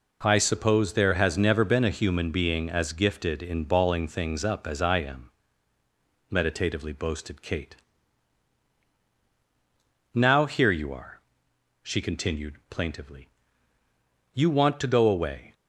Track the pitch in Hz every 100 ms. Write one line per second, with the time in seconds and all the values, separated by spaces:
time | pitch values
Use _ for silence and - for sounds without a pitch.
0 | _ _ 107 104 - - 110 110 101 -
1 | 98 87 95 85 104 107 98 120 117 98
2 | 98 87 85 80 85 82 82 85 80 80
3 | 101 - 87 76 87 85 76 90 90 85
4 | 82 - 82 78 104 104 - 73 87 90
5 | 69 65 60 _ _ _ _ _ _ _
6 | _ _ _ 92 80 - 87 76 76 71
7 | 82 76 - 76 - 80 - - _ _
8 | _ _ _ _ _ _ _ _ _ _
9 | _ _ _ _ _ _ _ _ _ _
10 | _ 117 127 139 147 - 120 85 71 65
11 | - - _ _ _ _ _ _ - 104
12 | - 82 98 76 73 73 _ - 85 78
13 | 71 69 - _ _ _ _ _ _ _
14 | _ _ _ 127 165 143 143 143 131 123
15 | 113 92 78 69 - _